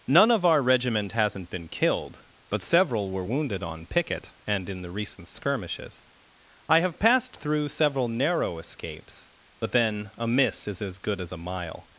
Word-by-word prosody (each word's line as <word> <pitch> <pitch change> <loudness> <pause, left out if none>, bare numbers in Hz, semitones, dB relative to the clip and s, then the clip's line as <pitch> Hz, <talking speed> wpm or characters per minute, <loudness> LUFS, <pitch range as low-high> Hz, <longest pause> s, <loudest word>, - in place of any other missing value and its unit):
"None 190 - +8
of 220 -6 +3
our 160 -4 +6
regiment 125 -5 +2
hasn't 105 -5 -1
been 85 -2 -7
killed, 80 0 -1 0.3
but - - -2
several 125 - +3
were 95 -1 -3
wounded 115 - -2
on 80 0 -7
picket 175 -1 -2
and 100 -3 -1
in 95 -2 -6
the 90 - -8
recent 100 -3 -6
skirmishes. 130 -4 -4 0.6
I 160 +1 +7
have 180 -2 -1
passed 240 +3 +4
through 150 0 -1
several 140 -4 +1
narrow 130 - 0
escapes, - - -9 0.3
but - - -4
then 105 -4 +1
'a 115 - -3
miss 130 0 +2
is 100 -3 -4
as 95 -2 -5
good 100 -2 -3
as 90 - -6
a 90 - -6
mile.' 85 -1 -7
110 Hz, 175 wpm, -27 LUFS, 95-145 Hz, 0.6 s, None